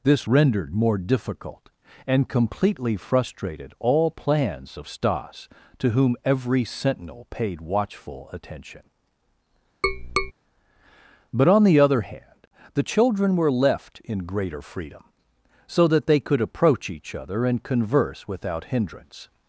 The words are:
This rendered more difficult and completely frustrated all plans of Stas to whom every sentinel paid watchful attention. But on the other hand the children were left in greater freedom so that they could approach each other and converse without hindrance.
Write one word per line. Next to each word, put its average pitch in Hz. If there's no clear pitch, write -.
This 139
rendered 107
more 110
difficult 95
and 131
completely 123
frustrated 92
all 156
plans 107
of -
Stas -
to 127
whom 123
every 131
sentinel 120
paid 95
watchful 80
attention. 78
But 131
on 214
the 170
other 139
hand 71
the 143
children 196
were 160
left 127
in 104
greater 90
freedom 80
so 170
that 156
they 151
could 135
approach 127
each 78
other 92
and 123
converse 120
without 87
hindrance. -